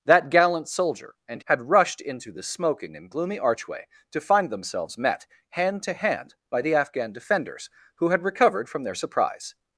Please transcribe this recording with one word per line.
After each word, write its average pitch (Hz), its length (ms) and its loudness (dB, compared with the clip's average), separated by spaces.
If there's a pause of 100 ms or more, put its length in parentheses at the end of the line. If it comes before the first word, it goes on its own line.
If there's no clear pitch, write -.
That 156 240 6
gallant 170 380 4
soldier - 480 -4 (120)
and - 180 -12
had 131 240 0
rushed 180 320 4
into 127 300 -10
the 90 120 -12
smoking 139 520 -4
and 82 140 -16
gloomy 175 300 -4
archway - 480 -2 (240)
to 151 100 -4
find 196 300 2
themselves 90 460 -6
met 117 280 -2 (260)
hand 190 320 -2
to 190 100 -6
hand 151 420 -4 (160)
by 123 100 0
the 156 140 0
Afghan 131 360 0
defenders, 120 580 -4 (260)
who 170 140 0
had 175 140 2
recovered 190 460 2
from 143 140 -6
their 95 120 -6
surprise. - 600 -2 (240)